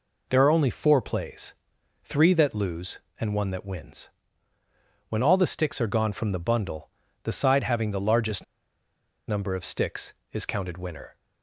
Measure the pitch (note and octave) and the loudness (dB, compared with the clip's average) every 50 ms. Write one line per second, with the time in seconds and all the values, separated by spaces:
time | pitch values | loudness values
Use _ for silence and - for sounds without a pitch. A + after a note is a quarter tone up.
0 | _ _ _ _ _ _ C3 C3 C3+ C#3+ D#3+ E3 D3+ B2 - - - D3+ D3 C3 | _ _ _ _ _ _ 4 4 6 6 6 4 2 2 0 0 4 4 4 4
1 | - - - G2+ F2 D2+ - - - - - _ _ _ _ _ _ _ _ _ | 2 0 -4 -4 -4 -6 -10 -12 -12 -14 -14 _ _ _ _ _ _ _ _ _
2 | _ - - C#3 D#3 F3+ F#3 D#3 D3+ C3+ - G#2+ G2+ F2+ E2+ E2+ F#2 - - - | _ -6 2 4 4 4 6 4 2 2 2 -2 -2 -2 -2 -4 -8 -8 -10 -12
3 | _ _ _ _ A2+ G#2+ G#2 G#2 G2+ G2 F#2 F#2 - G2 F#2 E2 C#2+ - - - | _ _ _ _ -4 -2 0 -2 -2 -2 -4 -6 -6 -8 -10 -10 -10 -12 -12 -12
4 | - - _ _ _ _ _ _ _ _ _ _ _ _ _ _ _ _ _ _ | -12 -12 _ _ _ _ _ _ _ _ _ _ _ _ _ _ _ _ _ _
5 | _ _ A2+ A2 B2 D3 F3+ F#3 F#3 - - - D#3+ C#3+ - - A#2+ G#2 - A2 | _ _ -2 0 2 2 4 4 2 0 2 -2 -2 -2 0 -4 -2 0 0 0
6 | A2 G#2+ G#2 - A#2 G#2 F#2+ F2+ F2 - A#2 A#2 G2+ E2+ D#2+ D#2 - _ _ _ | 0 0 -2 -2 -2 -2 -2 -2 0 0 0 0 0 -4 -6 -8 -10 _ _ _
7 | _ _ _ _ _ A#2 G#2+ - - C3+ C3+ C#3 A2+ B2+ B2 G#2+ A2 G#2+ G2 G2 | _ _ _ _ _ -4 -2 2 2 2 2 2 2 0 -2 -2 0 -2 -2 -2
8 | G2 G#2+ A2+ A#2+ A2+ A2+ G#2 - - _ _ _ _ _ _ _ _ _ _ _ | 2 2 2 2 2 0 -4 -4 -6 _ _ _ _ _ _ _ _ _ _ _
9 | _ _ _ _ _ - G#2+ G#2 F#2+ G2 F#2+ F#2 - - - - G2+ E2+ _ - | _ _ _ _ _ -4 -2 -2 0 -2 -4 -2 -4 -4 -2 -2 -2 -2 _ -6
10 | - - - _ _ _ - A2 - - - G#2 F#2 F2+ E2 F2+ F2+ F2+ D#2+ C#2+ | -8 -8 -12 _ _ _ -6 -6 -4 -4 -4 -4 -4 -4 -6 -6 -8 -8 -8 -8
11 | B1+ - _ _ _ _ _ _ | -14 -16 _ _ _ _ _ _